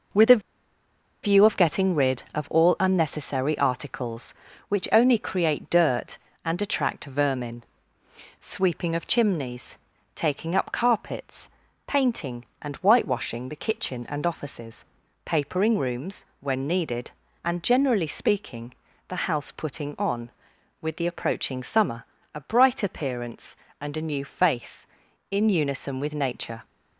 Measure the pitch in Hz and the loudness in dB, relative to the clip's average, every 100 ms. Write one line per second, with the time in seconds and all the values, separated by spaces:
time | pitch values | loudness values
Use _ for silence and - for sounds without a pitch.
0 | _ 202 220 240 - _ _ _ _ _ | _ 4 6 4 -2 _ _ _ _ _
1 | _ _ 208 196 214 - 170 - 190 160 | _ _ 2 6 6 4 0 2 0 2
2 | 131 127 - - - 165 170 - 185 185 | 0 0 -6 -8 0 4 4 4 2 2
3 | 156 156 - 135 135 - 135 127 117 - | 0 -2 -2 -2 0 0 0 -2 -8 -6
4 | 123 117 - - - - _ 202 - 226 | -6 -4 -6 -8 -20 -20 _ -4 4 4
5 | 254 240 - 185 165 151 - 170 160 123 | 6 2 0 -2 0 -2 2 4 4 2
6 | - - _ _ 165 175 208 - 139 - | -4 -12 _ _ -4 -2 -2 -2 -2 -2
7 | 143 131 143 131 120 117 - _ _ _ | -6 0 0 0 -6 -8 -14 _ _ _
8 | _ - - _ - - 185 160 170 165 | _ -20 -20 _ -4 2 0 0 -2 -2
9 | - - 220 175 127 123 - - _ _ | 0 2 4 2 -4 -6 -8 -10 _ _
10 | _ - 160 139 160 180 - - 240 233 | _ -2 -2 0 -2 -2 -2 0 2 2
11 | - 135 - - - _ _ _ - 285 | -2 -10 -10 -14 -14 _ _ _ -2 2
12 | 262 226 135 120 - _ 147 143 190 240 | 2 0 -6 -8 -12 _ -10 0 4 4
13 | - 120 - 120 127 151 - - - 123 | 4 -2 -2 -6 -8 -6 -4 -4 -4 -6
14 | 120 143 165 - 143 - 113 - - _ | -4 -2 -2 -2 -8 -6 -8 -12 -14 _
15 | _ _ - 160 143 185 214 208 131 123 | _ _ -2 -2 0 0 2 2 0 -2
16 | 160 - - _ 139 131 139 185 160 120 | -6 -10 -12 _ -4 -2 0 -2 -2 -4
17 | - _ _ _ 170 170 - 254 277 220 | -6 _ _ _ -4 -2 2 4 4 2
18 | 160 - - 208 - 117 117 - _ _ | 0 0 0 0 -2 -10 -10 -14 _ _
19 | _ - - 156 - - 151 - 147 - | _ -6 -2 -2 -2 -4 -6 -4 -6 -2
20 | 190 120 120 _ _ _ _ _ 160 - | -2 -2 -6 _ _ _ _ _ -8 -2
21 | 170 - 160 120 - 127 - 220 175 117 | -4 0 -2 0 -2 -4 0 2 2 -2
22 | - _ _ 151 - 233 254 - 190 - | -12 _ _ -16 -2 4 4 4 -4 -4
23 | 139 123 120 - - - _ _ 147 151 | -4 -4 -6 -6 -6 -6 _ _ -6 -4
24 | 160 143 139 - 180 120 - - - _ | -4 -4 -6 2 2 2 -6 -10 -14 _
25 | _ _ _ 196 214 180 143 135 - 131 | _ _ _ 0 2 2 2 0 -2 -2
26 | 147 147 135 - - 113 - _ _ | -2 -2 -2 -4 -8 -10 -12 _ _